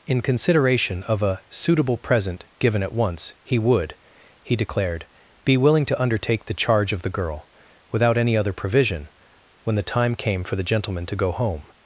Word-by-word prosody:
In 125 -2 0
consideration 130 - +3
of 110 -1 -2
a 95 -2 -1
"suitable 155 -8 +3
present" 100 -7 -1
given 110 -5 +2
at 95 - -5
once, 105 -8 0
he 125 - 0
would, 120 +2 +1 0.5
he - - -1
declared, 85 -5 -3 0.4
be 135 -1 +5
willing 150 +3 +4
to - - -1
undertake 115 -3 0
the - - -5
charge 105 -4 +2
of 100 -5 -5
the - - -3
girl, 85 -6 -6 0.4
"without 115 +1 +3
any 120 -1 +2
other 105 -2 0
provision 95 - 0 0.5
when 110 - -1
the 105 - -1
time 120 -2 0
came 100 -6 -3
for 95 - -5
the 95 - -3
gentleman 95 -3 -2
to 100 - -5
go 95 -2 0
home." 90 -5 -4
110 Hz, 180 wpm, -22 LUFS, 95-120 Hz, 0.5 s, be